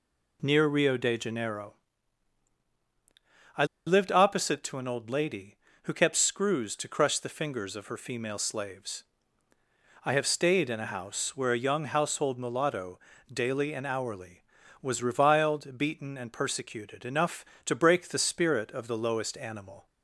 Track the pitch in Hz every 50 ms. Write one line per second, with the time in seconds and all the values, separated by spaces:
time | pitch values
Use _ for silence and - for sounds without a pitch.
0 | _ _ _ _ _ _ _ _ - 135 147 151 156 151 143 147 143 139 131 123
1 | 123 120 117 113 - 117 110 120 117 113 107 104 104 104 _ _ _ _ _ _
2 | _ _ _ _ _ _ _ _ _ _ _ _ _ _ _ _ _ _ _ _
3 | _ _ _ _ _ _ _ _ - - _ - 143 151 _ _ _ 165 180 202
4 | 196 - - 180 196 202 - 185 - - 156 139 - - - 131 127 127 123 120
5 | 107 110 123 147 156 156 113 98 95 104 _ _ _ _ _ _ _ - 151 -
6 | 175 156 - - - - - - 196 208 190 139 110 98 - - - 117 - -
7 | 151 135 - - - - - - 165 151 135 117 101 95 95 107 98 - 120 -
8 | - - 127 117 113 110 104 101 - - - 110 101 101 92 98 _ - - -
9 | - _ _ _ _ _ _ _ _ _ _ _ _ _ _ _ _ _ - -
10 | - 156 131 139 131 - - - 180 175 185 190 156 120 117 107 110 104 107 95
11 | 90 101 - - - - - 135 131 123 120 120 123 135 139 160 156 123 - 151
12 | 151 143 - - 151 135 131 123 123 120 120 123 143 143 127 98 92 90 90 _
13 | - - - - _ _ 123 - 120 127 135 139 143 147 151 135 135 139 131 131
14 | 131 120 104 92 90 87 90 - _ _ _ _ _ - - - - 135 120 110
15 | 120 123 120 - 139 147 151 156 156 151 151 147 143 139 127 120 147 151 156 -
16 | 143 139 139 131 123 113 - - 143 131 - - 120 - - 113 104 95 - 98
17 | 98 120 135 151 170 165 - - - - - - _ - 151 117 165 165 180 175
18 | - - - 135 - - - - 175 165 151 110 107 - - 135 113 113 120 113
19 | 117 117 113 113 104 - - - 131 113 110 104 98 95 - - _ _ _ _